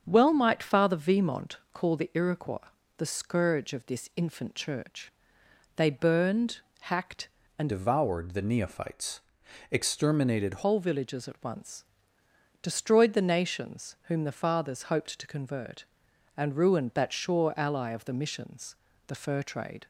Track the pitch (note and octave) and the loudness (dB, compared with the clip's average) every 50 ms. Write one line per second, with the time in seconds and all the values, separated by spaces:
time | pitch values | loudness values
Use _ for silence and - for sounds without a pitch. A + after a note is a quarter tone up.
0 | _ - F3 A3+ B3+ D4+ D#4+ C#4+ A#3+ A3+ - - - - - G3 G3+ G3 F#3+ D#3 | _ 6 6 8 8 8 6 4 4 4 2 0 0 2 4 4 4 4 2 0
1 | C#3+ F3 F#3+ G3+ F#3+ D#3 B2+ - G2 - - - _ _ _ - - E3+ E3 D3+ | 2 2 4 4 4 2 0 -2 -6 -10 -14 -18 _ _ _ -2 0 0 0 0
2 | D#3 - _ E3 F3 F3+ F3+ - - - A#2+ - - - _ _ _ _ _ - | -2 -2 _ -2 0 0 -2 -4 -4 -8 -8 -8 -8 -14 _ _ _ _ _ -8
3 | D#3+ - - - - _ - F3 F3 E3+ D#3+ C#3+ - - D3 B2 - - B2+ A#2+ | -6 -6 -6 -8 -8 _ 0 2 4 4 2 0 -2 -4 -8 -10 -6 -6 -6 -6
4 | - - _ - F3 D#3+ - - B2+ - - - - - C#3+ A#2 - - _ - | -6 -8 _ -2 -2 -2 -2 -6 -8 -8 -8 -8 -6 -6 -6 -6 -8 -10 _ -18
5 | - - _ _ _ _ _ _ _ _ - _ _ _ _ - D#3+ D#3 C#3 - | -18 -18 _ _ _ _ _ _ _ _ -20 _ _ _ _ 2 2 2 2 4
6 | - E3 E3 E3+ F3+ F#3 G3+ A3+ A#3+ A3+ - - _ _ _ _ - - F3+ F3+ | 2 4 4 4 4 2 2 0 0 -2 -4 -10 _ _ _ _ -6 -4 -4 -4
7 | F#3 _ - - - - _ _ _ _ _ - D3+ D3 G#2 F#2 F#2+ A#2 B2+ G#2+ | -4 _ -14 -16 -16 -16 _ _ _ _ _ -4 -2 -2 -2 0 0 0 2 2
8 | A#2+ A2 F2+ E2 E2 F2+ F2 G2+ F#2+ G#2 A#2+ A#2+ G2 - - - - - - - | 2 0 0 -2 -4 -4 -4 -2 0 0 0 0 0 -2 -6 -10 -10 -10 -10 -10
9 | - - - - _ _ _ _ _ - - - - - - B2 - - - - | -10 -10 -10 -12 _ _ _ _ _ -20 -20 -20 -8 -4 -2 -2 -2 -2 -2 0
10 | D3+ D3+ D#3 D3+ C3+ B2 A2+ G#2+ G2+ G2 F#2+ - - G3+ G#3+ G#3+ F3 F#3 D3+ C#3 | 2 2 4 4 4 2 2 2 0 -2 -2 0 0 2 2 2 0 -2 -2 -2
11 | B2+ - - B2+ - C#3+ - _ - B2 A2 G#3 - - - - _ _ _ _ | -4 -6 -8 -10 -10 -12 -14 _ -10 -10 -10 -10 -14 -16 -18 -18 _ _ _ _
12 | _ _ _ _ _ _ _ _ _ _ _ _ - F3 - - - - A3 A3 | _ _ _ _ _ _ _ _ _ _ _ _ -8 -6 -6 -4 2 6 8 8
13 | A#3 A3+ G3+ G#3 F#3+ F3+ E3+ F3 F3+ - - - B2+ - - - - - - _ | 8 6 4 2 2 2 2 2 0 -2 -4 -8 -8 -10 -12 -14 -16 -18 -18 _
14 | _ - E3+ E3 D#3 C#3+ C3 - - E3 E3 E3 D#3 C#3 C3 - - - E3 D3+ | _ -4 -2 -2 -2 -4 -4 -2 -2 0 0 0 -2 -4 -8 -8 -4 -2 -2 -2
15 | - - - - - - - D3 C3+ B2 C#3+ C3 A#2 - - - - _ _ _ | -2 -4 -14 -14 -14 -10 -8 -10 -8 -6 -8 -8 -8 -10 -14 -18 -20 _ _ _
16 | _ _ _ _ _ _ _ - D3 D3 C3+ D3 F3 F#3+ F#3+ D#3+ C3 A#2 _ D3 | _ _ _ _ _ _ _ -4 -4 -2 2 4 4 4 4 4 2 0 _ 0
17 | C3 - - - - - F3 E3+ E3 D#3 - - D3 D3 D3 C3+ B2 A2+ C#3 B2+ | 0 0 -2 -6 -2 0 2 2 2 2 0 0 -2 -2 -2 -2 -4 -4 -6 -8
18 | - - B2+ B2+ D3 D3 - - - - - C3 - - - _ _ _ _ _ | -6 -6 -4 -4 -4 -4 -6 -10 -12 -14 -16 -16 -18 -18 -18 _ _ _ _ _
19 | _ - C#3 - - D3+ C#3+ C#3 C#3 - - B2 - - - G#2+ - | _ -12 -12 -8 -4 -2 -2 -2 -4 -6 -8 -8 -8 -8 -10 -14 -16